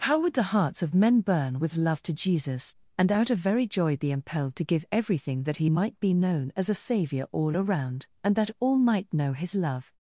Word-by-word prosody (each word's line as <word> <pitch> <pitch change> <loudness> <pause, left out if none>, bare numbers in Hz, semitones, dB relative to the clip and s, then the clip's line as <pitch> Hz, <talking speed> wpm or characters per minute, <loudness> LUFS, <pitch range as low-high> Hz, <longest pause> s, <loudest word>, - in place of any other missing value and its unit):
How 300 +2 +4
would 340 +1 +1
the 240 -9 0
hearts 195 -9 +1
of 170 0 -2
men 225 +5 +6
burn 145 -10 0
with 165 +1 -3
love 165 -2 0
to 170 - -3
Jesus, 145 -5 -1 0.2
and 185 +2 +3
out 220 +4 +3
of 245 - +2
very 205 +8 +1
joy 170 -8 0
be 145 +2 -2
impelled 140 -1 -4
to 170 - -3
give 160 0 0
everything 170 - -1
that 150 +1 -3
He 160 -1 +1
might 195 +7 0
be 195 -3 +2
known 175 -7 0
as 190 +2 0
a - - +3
Saviour 165 - -1
all 155 0 -1
around, 145 -9 -2 0.2
and 205 0 +3
that 215 -1 +1
all 260 +2 +3
might 220 -6 +2
know 145 -4 0
His 175 +7 -2
love. 145 -10 -3
175 Hz, 225 wpm, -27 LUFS, 145-205 Hz, 0.2 s, men